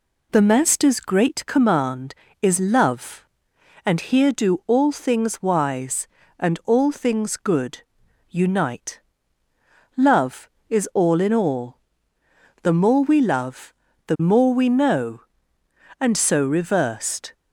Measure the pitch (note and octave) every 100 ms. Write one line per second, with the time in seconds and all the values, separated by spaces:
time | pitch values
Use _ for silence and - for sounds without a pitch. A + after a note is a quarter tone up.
0 | _ _ _ A3 G#3 A3+ E4 - C#4+ A#3+
1 | - F#3+ B3+ - - C#4+ A#3 D#3+ C3 B2+
2 | C3+ - _ _ G3 F#3 F#3+ B3+ D#3 B2
3 | - - _ _ _ _ _ - - E3
4 | - B3+ C#4+ B3+ G3+ F3+ - A#3+ D4 -
5 | - A#3 A3+ - F#3 F3 C#3 C3 C3 -
6 | - _ _ _ F3 E3 - A#3+ C#4+ C#4+
7 | B3 A3 G#3+ - - D#3 B2 - _ _
8 | _ _ _ E3+ F#3 F#3+ C#3+ B2 - -
9 | _ _ _ _ _ _ _ _ _ -
10 | C#4 A3 B2+ - - _ _ A3 F#3 G3+
11 | E3+ E3 G3 A3+ F3 B2+ A#2+ _ _ _
12 | _ _ _ _ _ _ F3 E3 G3+ C4+
13 | C#4 D4+ A3+ C3 B2+ - - _ _ _
14 | - D#3+ E3 A3 B3+ B3 B3+ B3 C#4+ D#3
15 | A#2 A2+ _ _ _ _ _ _ _ -
16 | B3+ A3 - D3+ C#3 D#3+ F3 G3 C3 A2
17 | - - - _ _